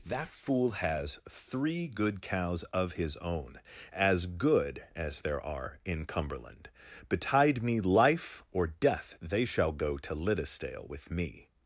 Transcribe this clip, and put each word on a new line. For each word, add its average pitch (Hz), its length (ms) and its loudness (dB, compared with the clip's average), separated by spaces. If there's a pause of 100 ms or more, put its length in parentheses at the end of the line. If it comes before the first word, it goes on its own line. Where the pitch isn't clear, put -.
"That 127 220 -2
fool 127 440 2
has 76 480 -2 (100)
three 160 580 -4
good 104 340 0
cows 90 420 -2 (100)
of 92 200 0
his 80 260 -2
own, 82 420 -6 (320)
as 92 360 2
good 87 580 2 (100)
as 78 260 -4
there 73 200 -2
are 69 440 -6
in 80 200 -4
Cumberland. 69 640 -6 (400)
Betide 135 520 4
me 117 200 2
life 113 720 4
or 87 160 2
death, - 540 0
they 101 240 0
shall 82 280 2
go 73 240 -2
to 78 180 -6
Liddesdale 76 720 -2
with - 240 -12
me!" 85 400 -4 (140)